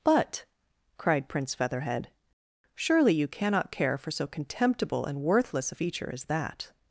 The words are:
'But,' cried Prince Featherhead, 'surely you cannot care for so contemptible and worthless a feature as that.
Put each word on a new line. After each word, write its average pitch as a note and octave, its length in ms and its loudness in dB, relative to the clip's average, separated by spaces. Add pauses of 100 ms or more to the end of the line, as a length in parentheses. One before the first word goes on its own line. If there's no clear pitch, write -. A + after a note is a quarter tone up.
'But,' - 420 2 (520)
cried D3 300 0
Prince C#3 260 -4
Featherhead, B2 560 -4 (680)
'surely D#4 380 4
you D3 140 2
cannot G3+ 440 -2
care C3+ 260 0
for D#3 140 -8
so C#3+ 160 -4
contemptible D3+ 800 -2
and C#3 160 -4
worthless E3+ 500 0
a - 40 -14
feature - 420 -6
as B2+ 120 -10
that. - 460 -6 (200)